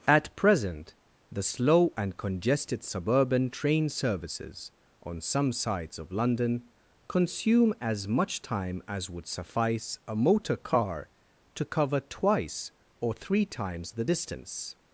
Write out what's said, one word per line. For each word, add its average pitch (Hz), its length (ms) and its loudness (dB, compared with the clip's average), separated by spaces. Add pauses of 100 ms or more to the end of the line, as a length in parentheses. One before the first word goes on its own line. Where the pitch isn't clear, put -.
At 147 280 4
present 101 600 2 (360)
the 98 120 -4
slow 165 520 4
and 101 220 -4
congested 107 680 -2
suburban 127 680 0
train 156 380 0
services 87 840 -4 (320)
on 87 180 -8
some 139 320 0
sides 92 440 -4
of 82 140 -10
London 120 540 0 (420)
consume 220 720 4
as 107 280 -2
much 139 340 0
time 92 460 -4
as 95 220 -4
would 87 180 -10
suffice 113 720 -2 (100)
a 110 80 -6
motor 151 420 4
car 98 520 -2 (460)
to 151 100 -2
cover 143 340 0
twice 151 720 -2 (280)
or 117 140 0
three 202 320 0
times 87 480 -6
the 113 120 -2
distance. - 720 -6 (180)